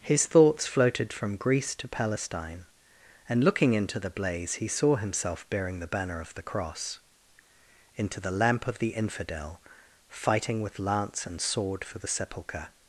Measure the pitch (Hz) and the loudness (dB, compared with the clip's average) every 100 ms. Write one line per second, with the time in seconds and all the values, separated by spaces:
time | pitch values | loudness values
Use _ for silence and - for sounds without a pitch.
0 | - 151 - 165 156 156 - - 123 - | 2 2 8 10 10 6 -2 4 4 4
1 | 117 - 104 101 127 135 - - 127 - | -4 -2 -4 -2 2 2 0 -8 -8 -2
2 | 110 107 - 87 80 85 90 _ _ _ | -2 -2 -4 -6 -8 -12 -16 _ _ _
3 | - - - 120 151 - 143 107 98 107 | -20 -20 0 4 4 6 4 4 0 -2
4 | 95 95 95 87 87 - 110 - 147 135 | -6 -4 -4 -4 -6 -4 -4 2 2 2
5 | 101 90 92 85 - 104 92 90 85 101 | 0 -4 -4 -6 -4 -4 -2 -6 -4 -4
6 | 92 82 85 - - 107 82 - - - | -4 -6 -10 -12 -6 -6 -6 -8 -10 -10
7 | _ _ _ - _ _ _ - _ - | _ _ _ -20 _ _ _ -20 _ -6
8 | 101 - 95 95 117 120 - - 113 110 | -6 -4 -4 2 2 2 -2 -2 -4 -2
9 | 107 - - 80 76 87 - - - _ | -4 -4 -8 -8 -10 -12 -20 -20 -20 _
10 | _ - - 107 - 113 104 - 98 104 | _ -4 0 2 0 -2 -4 -4 0 0
11 | 101 - 90 87 - - 95 95 - - | 0 -6 -8 -6 -4 -2 -2 -4 -8 -10
12 | - - - - - - 78 _ | -6 -6 -6 -8 -10 -10 -12 _